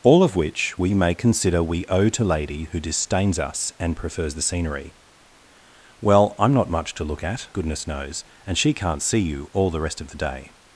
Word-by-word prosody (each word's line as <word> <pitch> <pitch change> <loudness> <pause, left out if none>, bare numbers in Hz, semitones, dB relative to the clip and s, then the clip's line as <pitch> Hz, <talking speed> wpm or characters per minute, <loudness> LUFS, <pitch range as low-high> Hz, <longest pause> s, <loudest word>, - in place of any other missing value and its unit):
All 175 +4 +9
of 180 - +3
which - - -1
we 90 +2 +1
may 85 -3 +3
consider 95 -5 +2
we 85 +2 -2
owe 95 +3 +3
to 110 +1 0
lady 75 -5 -1
who 85 - -4
disdains 90 +4 0
us - - -2
and 85 -1 -2
prefers - - -5
the - - -10
scenery. 80 -6 -2 1.1
Well, 105 0 +6
I'm 125 +7 +5
not 120 -8 +2
much 80 -2 -3
to - - -5
look 75 0 -7
at, - - -5
goodness 80 -1 -4
knows; 70 -3 -7 0.2
and - - -4
she 150 +1 +4
can't 85 - -3
see 115 - +3
you 75 -7 -4
all 95 -1 +2
the 80 -2 -4
rest 80 0 -4
of - - -11
the - - -16
day. 65 0 -6
85 Hz, 205 wpm, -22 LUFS, 80-100 Hz, 1.1 s, All